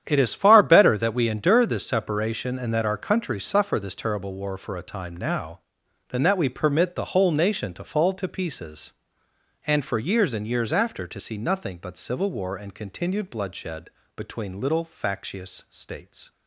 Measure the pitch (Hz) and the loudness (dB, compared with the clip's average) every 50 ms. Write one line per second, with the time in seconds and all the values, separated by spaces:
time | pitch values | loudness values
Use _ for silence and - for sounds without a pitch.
0 | _ - 151 139 131 117 - - - 202 220 214 165 123 165 190 202 151 110 98 | _ 2 2 2 4 2 0 4 8 10 10 10 10 10 8 10 10 8 4 4
1 | 113 117 113 123 117 113 107 107 - 170 214 247 240 180 123 101 - - - 113 | 0 0 2 2 2 2 0 0 2 4 4 4 4 2 0 -2 -2 0 -2 -2
2 | 104 - 104 104 107 113 110 - - 127 127 127 123 113 113 113 110 107 107 - | 0 -2 -2 -2 0 -2 -2 -2 -4 -4 -4 -2 -2 0 0 0 0 0 -2 -4
3 | - - 208 233 - - 117 98 - - - 202 202 - - 110 98 98 - - | 0 0 0 0 0 -4 -4 -4 -4 0 2 0 2 2 -2 -2 -2 -4 -10 -4
4 | - 113 107 101 95 98 95 98 98 98 95 92 - - 98 90 85 - - 98 | -4 -2 -2 -2 -4 -6 -6 -6 -6 -6 -6 -8 -8 -8 -8 -6 -8 -8 -8 -8
5 | 90 87 87 87 104 143 175 143 85 80 82 - _ _ _ _ _ _ _ _ | -8 -8 -8 -6 -4 -4 -4 -4 -6 -8 -12 -16 _ _ _ _ _ _ _ _
6 | _ _ - 123 139 180 202 190 160 127 - - - 151 143 151 180 180 - - | _ _ -2 2 2 2 4 4 0 0 0 0 0 2 4 4 2 2 0 -6
7 | 98 - - 185 196 180 160 147 165 208 202 - - 95 85 - 101 - - 151 | -6 0 2 4 4 4 4 2 2 2 0 -2 -6 -6 -6 -10 -14 -4 0 2
8 | 160 185 190 190 - 170 - - 185 165 - - 90 78 78 - - - _ _ | 2 2 0 -2 -6 -6 -4 -4 -4 -4 -4 -6 -10 -10 -12 -12 -14 -14 _ _
9 | _ _ _ _ _ _ _ _ _ _ _ _ _ - 151 147 - - 127 110 | _ _ _ _ _ _ _ _ _ _ _ _ _ 0 0 0 0 0 -2 -2
10 | 117 160 214 240 208 143 117 104 107 110 123 123 117 107 143 185 226 233 - - | 0 0 0 2 2 0 0 -4 -4 -2 -2 -2 0 0 0 0 -2 -2 -4 -10
11 | 92 87 - 101 - - 113 101 110 156 190 185 - 101 90 85 - 92 - - | -10 -8 -8 -8 -6 -6 -6 -4 -2 -2 -2 -2 -4 -8 -8 -8 -10 -10 -8 -8
12 | - - 123 143 190 202 151 110 92 92 98 95 104 101 - - 107 101 - - | -4 -4 -2 -2 -2 -4 -2 -4 -4 -4 -6 -6 -8 -12 -10 -10 -12 -10 -6 -4
13 | 180 180 185 208 196 - - 110 101 95 90 - - 85 80 78 82 - _ _ | -4 -2 -2 -4 -6 -6 -4 -4 -4 -4 -6 -8 -8 -8 -8 -8 -12 -16 _ _
14 | _ _ _ - 110 - - 120 107 95 92 98 117 139 160 165 165 - - - | _ _ _ -10 -10 -8 -6 -6 -6 -6 -6 -4 -2 -2 -2 -2 -4 -6 -10 -6
15 | - 101 98 - - - - 95 92 - - - - _ - - - - 92 73 | -4 -4 -4 -4 -8 -10 -10 -8 -8 -6 -8 -8 -10 _ -12 -12 -10 -10 -10 -12
16 | 85 _ - - - - _ _ _ | -12 _ -12 -12 -12 -12 _ _ _